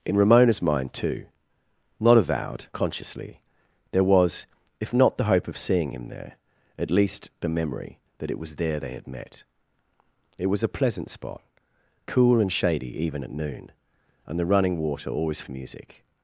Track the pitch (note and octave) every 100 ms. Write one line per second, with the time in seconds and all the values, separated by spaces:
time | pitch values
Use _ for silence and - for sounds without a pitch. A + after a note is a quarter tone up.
0 | - G2+ G2+ A#2+ B2 G#2+ E2+ D2 C2 -
1 | E2 B1 G1+ _ _ _ _ _ _ _
2 | A2+ A#2+ D#2 B1+ G1+ A1+ - - F2 -
3 | - - G1+ - _ _ _ _ _ F#2+
4 | F#2+ F#2+ F2+ - - _ _ _ A2 B2
5 | B2+ - A2 F#2+ E2+ - - F#2 D2 B1
6 | A1+ G1+ G1+ - _ _ _ - E2 F#2
7 | G2+ - - _ E2 E2 D#2 A1+ G1+ -
8 | _ _ D2+ G#1 D#2+ D2+ D#2+ D2+ C2+ B1
9 | A1+ B1+ - - _ _ _ _ _ _
10 | _ _ _ - F#2 G2+ G#2+ - B2+ G2+
11 | D2 - A#1 G1+ _ _ _ _ _ _
12 | - B2+ B2 A#2+ G2 - F#2 D#2 B1 G#1+
13 | D#2+ C#2+ C2 D2 D2+ A#1 - _ _ _
14 | _ _ - E2+ F2 G2 F#2+ F2 D#2 C#2
15 | - B1+ D#2+ D2+ - C2 B1+ - - -
16 | _ _